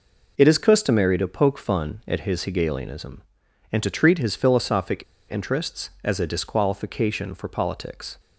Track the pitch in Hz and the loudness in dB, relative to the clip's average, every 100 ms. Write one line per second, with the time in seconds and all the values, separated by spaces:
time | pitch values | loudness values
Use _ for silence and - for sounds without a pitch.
0 | _ _ _ - 143 160 - 214 - 110 | _ _ _ 4 6 6 4 4 4 4
1 | 95 92 95 - 143 143 - 92 76 - | 4 2 -2 2 0 0 -2 -2 -2 -8
2 | - 92 - 87 - 90 82 67 57 65 | -6 -4 -2 -4 -4 -2 -2 -2 -8 -10
3 | - 62 _ _ _ _ _ 113 101 - | -12 -16 _ _ _ _ _ -4 -2 2
4 | 160 175 117 - 131 123 - 101 - 98 | 4 4 0 2 2 2 2 -2 -2 -6
5 | - _ _ 107 - 139 - - - - | -8 _ _ -8 -4 -6 -6 -12 -16 -8
6 | 110 95 82 82 - 110 98 98 104 - | -4 -2 -2 -4 -2 0 0 -2 -8 -2
7 | 110 - 101 95 98 - 90 - - - | -2 -2 -8 -8 -8 -4 -4 -4 -10 -12
8 | - - _ | -16 -18 _